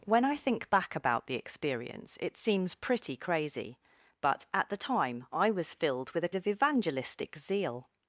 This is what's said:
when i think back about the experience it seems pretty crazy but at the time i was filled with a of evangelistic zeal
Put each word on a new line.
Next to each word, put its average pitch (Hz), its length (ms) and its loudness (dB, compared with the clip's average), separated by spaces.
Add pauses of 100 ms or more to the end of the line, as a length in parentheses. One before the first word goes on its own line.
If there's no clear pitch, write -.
when 233 200 4
i 285 100 2
think - 360 -2
back - 240 2
about 123 320 0
the 135 80 -2
experience - 840 -6
it - 160 -6
seems 190 380 2
pretty - 420 -2
crazy 147 640 -4 (420)
but - 320 0
at - 180 0
the 202 80 -4
time 127 540 0
i 190 200 2
was 180 240 -2
filled 131 360 0
with 165 120 0
a 175 120 -4
of 185 140 -2
evangelistic 208 880 0
zeal 147 520 -4 (200)